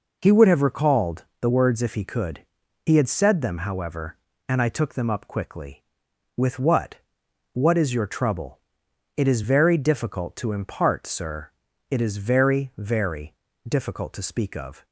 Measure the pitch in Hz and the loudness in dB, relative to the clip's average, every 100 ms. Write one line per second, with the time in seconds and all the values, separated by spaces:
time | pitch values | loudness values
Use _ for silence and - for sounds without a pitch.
0 | _ _ 185 208 208 160 139 - 151 131 | _ _ 4 8 8 6 2 2 2 2
1 | 87 82 _ _ 120 127 127 117 120 113 | 0 -4 _ _ 0 2 2 2 -4 -4
2 | 92 120 87 80 _ _ _ _ - 156 | -6 -4 -6 -8 _ _ _ _ 2 2
3 | 131 - 202 190 117 87 95 95 85 85 | 2 0 0 2 -2 -4 -4 -4 -6 -8
4 | 80 - _ _ - 131 120 - 156 - | -10 -12 _ _ -4 0 0 0 -4 -2
5 | 117 104 - 107 87 85 71 67 _ _ | -2 -4 -4 -8 -8 -10 -12 -14 _ _
6 | _ _ _ - 127 - 135 147 71 - | _ _ _ -2 -2 0 0 0 -2 -18
7 | _ _ _ _ _ 123 147 170 143 123 | _ _ _ _ _ 0 2 2 2 0
8 | 104 - 120 87 69 - _ _ _ _ | -4 -2 -2 -2 -8 -14 _ _ _ _
9 | _ - 135 120 104 135 165 170 135 143 | _ 0 2 2 2 4 4 4 0 0
10 | 113 - 87 - 113 101 98 - 165 85 | -4 -6 -8 -6 -4 -4 -6 0 0 0
11 | - - 82 76 76 _ _ _ _ 127 | -8 -8 -6 -8 -12 _ _ _ _ -2
12 | 113 101 101 127 135 135 135 - 101 113 | -2 -2 0 2 4 0 -4 -10 -4 -2
13 | 95 78 76 _ _ _ 117 143 - 95 | -2 -4 -12 _ _ _ -4 -2 -2 -6
14 | 87 - - - 101 - 67 67 _ | -8 -8 -6 -4 -4 -6 -12 -14 _